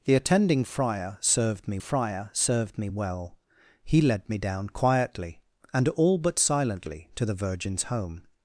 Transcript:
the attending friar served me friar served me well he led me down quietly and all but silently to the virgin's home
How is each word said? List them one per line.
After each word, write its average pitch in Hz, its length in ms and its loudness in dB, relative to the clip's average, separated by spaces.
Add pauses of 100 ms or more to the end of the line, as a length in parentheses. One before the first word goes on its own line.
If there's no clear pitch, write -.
the 135 100 6
attending 165 480 4
friar 104 580 -4
served 110 460 0
me 101 100 -4
friar 104 560 -4
served 117 440 -2
me 107 100 -4
well 92 500 -6 (460)
he 156 180 4
led 117 280 2
me 107 100 -4
down 98 300 -4
quietly 127 720 0 (320)
and 131 140 2
all 175 300 4
but 170 200 0
silently 98 800 -2
to 123 80 -2
the 107 100 -2
virgin's 95 480 -4
home 87 460 -6 (160)